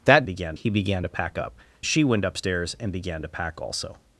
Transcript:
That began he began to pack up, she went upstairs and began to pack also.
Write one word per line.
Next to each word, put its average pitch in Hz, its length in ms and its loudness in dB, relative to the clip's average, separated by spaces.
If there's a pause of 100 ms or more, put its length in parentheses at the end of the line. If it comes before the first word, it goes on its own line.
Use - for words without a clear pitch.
That 135 200 8
began 87 300 -6
he 92 160 -4
began 98 360 0
to 87 60 -4
pack - 280 -4
up, - 160 -6 (320)
she 156 200 2
went 110 200 4
upstairs 90 540 -2
and 104 140 -4
began 87 300 -6
to 76 60 -10
pack 82 320 -8
also. - 360 -8 (220)